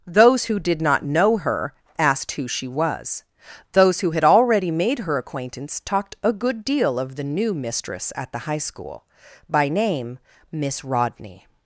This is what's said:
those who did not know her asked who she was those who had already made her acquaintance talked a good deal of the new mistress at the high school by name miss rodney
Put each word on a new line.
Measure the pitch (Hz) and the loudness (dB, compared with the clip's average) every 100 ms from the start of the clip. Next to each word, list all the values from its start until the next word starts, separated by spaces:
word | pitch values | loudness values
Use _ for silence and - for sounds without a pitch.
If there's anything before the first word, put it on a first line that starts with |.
those | - 175 233 262 | 2 8 8 8
who | - 208 | 0 -2
did | 175 160 | 0 0
not | 160 135 | 2 2
know | 143 156 202 226 | 2 2 4 2
her | 139 95 127 _ _ - | 0 -2 -4 _ _ 0
asked | 151 135 - | 2 2 -4
who | - 123 | -8 -6
she | - 131 | -6 -6
was | 135 160 117 - - _ _ - - _ | -2 -2 -4 -8 -12 _ _ -20 -20 _
those | 190 190 180 | 4 4 4
who | 175 | -2
had | 160 | 4
already | 156 196 247 214 180 | 6 6 6 2 0
made | 160 202 269 | 0 0 -2
her | 165 139 | -2 -4
acquaintance | - 143 127 - 143 - | -4 -8 -8 -10 -10 -10
talked | - 196 202 - | -4 -4 -4 -2
a | 214 | -2
good | 202 247 226 | 0 -4 -4
deal | 214 285 170 123 | -4 0 0 0
of | 131 135 | -4 -6
the | |
new | 143 156 226 | -4 -2 -2
mistress | 170 120 - - 92 - | -2 -4 -6 -8 -10 -8
at | - 131 | -10 -8
the | 117 | -8
high | 160 151 | -6 -6
school | - - 73 - _ _ - - - | -6 -10 -14 -14 _ _ -20 -20 -2
by | 151 143 | 0 0
name | 170 226 151 120 131 _ _ _ | 0 0 -2 -6 -12 _ _ _
miss | 160 143 - | -6 -4 -6
rodney | 135 127 120 - 107 92 _ _ | -4 0 0 -4 -18 -18 _ _